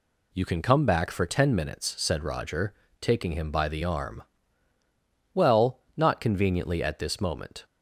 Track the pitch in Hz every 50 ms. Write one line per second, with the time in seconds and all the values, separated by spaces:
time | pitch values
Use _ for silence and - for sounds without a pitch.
0 | _ _ _ _ _ _ _ 92 92 - 95 82 - - 131 151 151 110 87 82
1 | 85 - - - 92 - - - 139 147 120 90 73 69 - - - - - -
2 | - - 90 76 73 76 64 62 57 - 76 78 98 104 _ _ _ _ _ _
3 | - - 120 113 - 90 78 82 80 78 73 80 76 76 78 78 85 90 85 73
4 | 69 58 - 117 - _ _ _ _ _ _ _ _ _ _ _ _ _ _ _
5 | _ _ _ _ _ _ _ 185 180 139 113 107 117 131 - _ _ _ _ 147
6 | 156 156 - - - 120 101 90 101 95 90 90 67 64 87 80 64 73 78 _
7 | 82 76 - - 98 90 76 60 50 - _ - - _ _ _